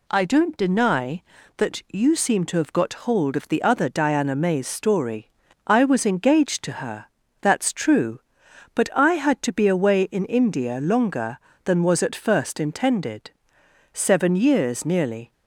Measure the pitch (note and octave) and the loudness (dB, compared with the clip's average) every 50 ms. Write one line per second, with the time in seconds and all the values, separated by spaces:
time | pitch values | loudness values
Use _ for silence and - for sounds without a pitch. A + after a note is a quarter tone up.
0 | _ _ - G3 F#3+ F3 B3+ D4 E4+ F4 D#4 - G3+ F3+ F3+ A3 B3 A#3 E3+ C3 | _ _ -2 -2 0 2 2 2 2 2 -2 -2 -2 0 2 2 2 2 2 0
1 | B2+ B2+ D3+ F#3 _ _ - - - _ _ - G#3+ - - - _ _ - F#3+ | -2 -4 -8 -10 _ _ -20 -20 -20 _ _ -4 -4 -2 -2 -10 _ _ -4 0
2 | A3+ D4 E4 - - - A3+ F#3+ F3 - - E3+ D#3 - - F3 E3+ - - - | 2 2 2 0 0 0 0 0 0 -2 -2 -2 -2 0 -2 -2 -2 -2 -6 -10
3 | - - A#3+ G#3 D3+ C#3 C3+ D3 - _ D3+ D3+ - G#3+ A#3+ - F3+ B2+ - E3+ | -4 -2 0 0 0 0 -2 -4 -4 _ -4 0 2 0 0 0 -2 -4 0 0
4 | D#3 D3+ D3+ D3 C#3+ C#3 C3+ C#3 E3 F3 D#3+ C3+ B2+ - - - - G#3+ G#3 F3+ | 0 0 0 0 0 -2 -2 -2 -2 -2 -2 -2 -4 -8 -10 -4 0 0 0 0
5 | C3 A#2 A2+ A2 - _ _ _ _ _ _ _ _ - G#3 A#3 C4+ C4+ C#4 - | 0 -4 -6 -8 -10 _ _ _ _ _ _ _ _ 2 4 4 4 4 2 2
6 | - G#3+ F#3 F3+ - B3 D4+ D#4+ C#4+ - - - - D3+ C3 - C#3+ A#2+ G#2+ G#2+ | 2 0 -2 2 2 4 4 4 2 0 -4 -8 -8 -10 -10 -10 -10 -10 -10 -12
7 | - _ _ _ _ _ _ _ - G3+ - - - - - - - D#4 D4+ A3+ | -14 _ _ _ _ _ _ _ 0 0 0 2 0 -8 -6 -2 2 2 2 2
8 | C3 A2+ A2 - _ _ _ _ _ _ - - - _ _ - A3+ - - - | 2 -2 -6 -10 _ _ _ _ _ _ -20 -20 -20 _ _ -2 -2 0 2 2
9 | C#4 D#4+ F4+ D#4 C4+ D4 C4 _ - B3+ F#3+ - G#3 G3 F#3+ F3+ F#3+ G3+ G3+ F#3+ | 2 2 2 2 0 -2 -2 _ -4 -4 0 2 2 2 2 4 2 2 4 2
10 | F#3+ - - G3 F#3+ - A3+ B3 B3+ A3 - D3 B2 A#2+ B2 C3 C#3+ E3 G#3+ B3+ | 0 0 -2 -6 -4 -2 0 2 2 2 0 -2 -4 -4 -4 -4 -2 0 0 0
11 | A#3+ G3 - C3 A2+ A2+ A#2+ - _ _ _ _ _ G3 F#3 F3 E3+ F3+ F3 - | 0 -2 -2 -4 -6 -6 -8 -12 _ _ _ _ _ 0 0 2 2 2 2 0
12 | G3 - - - - A#3 G#3 D#3 - - - - D#3 D3+ D3+ - - C4+ B3+ G3+ | -2 -4 -6 -6 -2 0 0 0 0 -4 -6 -6 -6 -6 -4 -2 0 0 0 0
13 | D#3+ A#2+ G#2+ G#2+ _ - _ _ _ _ _ _ _ _ _ _ _ _ _ - | -4 -6 -10 -10 _ -20 _ _ _ _ _ _ _ _ _ _ _ _ _ -6
14 | - - G3 E3+ F#3 F3 F3+ F3+ A#3 D4 C#4+ G#3+ C#3 B2 B2 - - D3+ F3+ F3+ | 2 2 2 2 4 2 2 2 4 2 2 2 0 -2 -4 -4 -4 -2 0 0
15 | D3+ A#2+ A2+ A2+ A#2 _ _ _ _ | 0 -2 -4 -10 -14 _ _ _ _